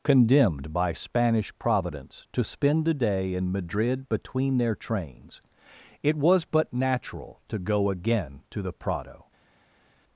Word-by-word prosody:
Condemned 120 Hz, -, +5 dB
by 90 Hz, 0 st, +1 dB
Spanish 115 Hz, 0 st, 0 dB
Providence -, -, -2 dB
to -, -, +1 dB
spend 155 Hz, +3 st, +1 dB
a 165 Hz, -, +4 dB
day 95 Hz, -8 st, 0 dB
in 90 Hz, 0 st, -1 dB
Madrid 110 Hz, +8 st, -1 dB
between 135 Hz, 0 st, -1 dB
their 120 Hz, -2 st, +2 dB
trains, 85 Hz, -, -7 dB, 0.6 s
it 150 Hz, +1 st, +2 dB
was 170 Hz, +3 st, +4 dB
but 155 Hz, 0 st, +1 dB
natural 130 Hz, -1 st, -3 dB
to 110 Hz, -, -2 dB
go 100 Hz, +1 st, +1 dB
again 90 Hz, -7 st, -2 dB
to 105 Hz, -, -5 dB
the 95 Hz, -2 st, -4 dB
Prado. -, -, -6 dB
115 Hz, 135 wpm, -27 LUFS, 95-130 Hz, 0.6 s, Condemned